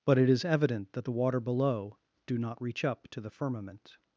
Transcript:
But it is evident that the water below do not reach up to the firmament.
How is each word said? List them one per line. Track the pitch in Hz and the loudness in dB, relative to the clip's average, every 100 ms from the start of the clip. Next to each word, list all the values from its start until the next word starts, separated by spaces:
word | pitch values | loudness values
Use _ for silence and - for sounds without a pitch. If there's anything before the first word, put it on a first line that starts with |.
But | - 131 | 4 6
it | 131 | 6
is | 127 | 4
evident | 175 156 147 113 95 | 2 2 2 0 -6
that | 123 | -8
the | 123 | -4
water | 117 127 127 | 0 0 0
below | 117 123 135 113 101 - _ _ - | -2 0 0 -2 -6 -14 _ _ -6
do | 123 | -4
not | 117 117 | -4 -6
reach | 120 - | -8 -4
up | 127 120 - | -4 -6 -12
to | - | -14
the | 107 | -14
firmament. | _ 139 117 98 101 - _ _ | _ -6 -6 -10 -16 -20 _ _